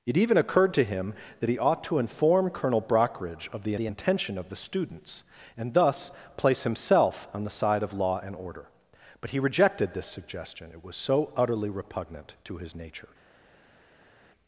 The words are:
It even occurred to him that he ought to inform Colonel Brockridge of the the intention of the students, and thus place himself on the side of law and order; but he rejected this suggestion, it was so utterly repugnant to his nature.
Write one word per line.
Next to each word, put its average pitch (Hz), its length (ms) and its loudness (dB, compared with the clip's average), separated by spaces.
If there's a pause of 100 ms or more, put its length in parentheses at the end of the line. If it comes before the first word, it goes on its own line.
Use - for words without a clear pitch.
It 123 120 2
even 226 200 6
occurred 185 380 4
to 139 80 4
him 101 300 -4 (260)
that 117 100 0
he 120 100 0
ought 147 260 0
to 165 140 0
inform 170 500 2
Colonel 123 320 0
Brockridge 101 720 0
of 104 100 -10
the 104 120 -2
the 110 120 -2
intention 107 500 -2
of 90 120 -8
the 95 80 -10
students, - 680 -8 (320)
and 117 160 -6
thus 151 400 4 (240)
place - 280 4
himself 117 680 4
on 104 120 -4
the 104 60 -6
side 107 320 2
of 98 100 -6
law 92 260 0
and 98 160 -10
order; 82 320 -12 (540)
but - 100 -10
he 139 80 -4
rejected 131 560 2
this 90 120 -6
suggestion, 85 640 -12
it 80 140 -20
was 90 120 -12
so 147 400 0
utterly 113 340 0
repugnant 87 640 -10 (100)
to 87 140 -10
his 85 160 -12
nature. 82 340 -14 (1400)